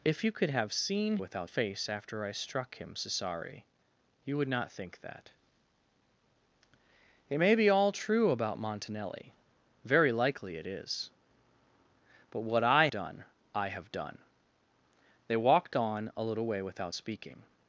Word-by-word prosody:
"If 155 +4 +1
you 220 - +3
could 195 -4 0
have 115 -7 -1
seen 210 - +1
without 85 - -7
face 100 +4 -2
after 105 +1 -6
I 100 - -5
struck - - -5
him, - - -13
Cesare, - - -4 0.6
you 140 +1 -3
would 145 -2 0
not 125 -2 -2
think 95 -3 -12
that. - - -15 2.0
It 140 - -1
may 190 +7 +7
be 220 -2 +6
all 200 0 +6
true 215 +2 +3
about 110 -4 -1
Montanelli 105 -1 -7 0.5
very - - +6
likely 115 -7 -1
it 80 - -10
is - - -5 1.2
but - - -5
what 115 +1 +1
I 155 +6 +8
done 105 -7 -8 0.3
I - - -1
have - - -10
done." - - -8 1.1
They 115 - +1
walked 130 +10 +5
on 110 -1 -1
a 110 - -4
little 110 0 -2
way 100 -4 -2
without 95 -2 -7
speaking. 110 +3 -9
115 Hz, 145 wpm, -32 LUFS, 105-155 Hz, 2.0 s, I